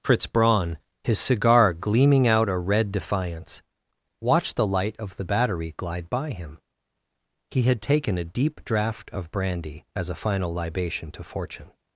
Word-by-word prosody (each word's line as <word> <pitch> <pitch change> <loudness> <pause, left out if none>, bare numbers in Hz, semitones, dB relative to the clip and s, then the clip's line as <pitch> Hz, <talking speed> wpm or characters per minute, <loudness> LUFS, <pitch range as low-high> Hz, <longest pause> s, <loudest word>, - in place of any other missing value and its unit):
Fritz - - +3
Braun, 110 -8 +2 0.3
his 110 -3 +4
cigar 115 -4 +6
gleaming 125 +9 +4
out 110 -1 +4
a 95 - -1
red 100 +4 0
defiance, 90 -3 -5 0.6
watched - - +2
the 110 - +2
light 95 +2 -1
of 100 -3 -10
the 95 - -6
Battery 85 -7 -1
glide 85 -1 -7
by 135 +5 -3
him. 80 - -11 0.9
He 130 - +1
had 125 -3 +2
taken 145 -10 +1
a 85 - -3
deep 130 - -3
draught 110 -1 -2
of 90 -4 -7
brandy 85 -6 -5
as 90 -3 -3
a 90 - -5
final 95 -3 -2
libation 85 -1 -4
to - - -12
Fortune. - - -9
100 Hz, 160 wpm, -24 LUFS, 85-115 Hz, 0.9 s, cigar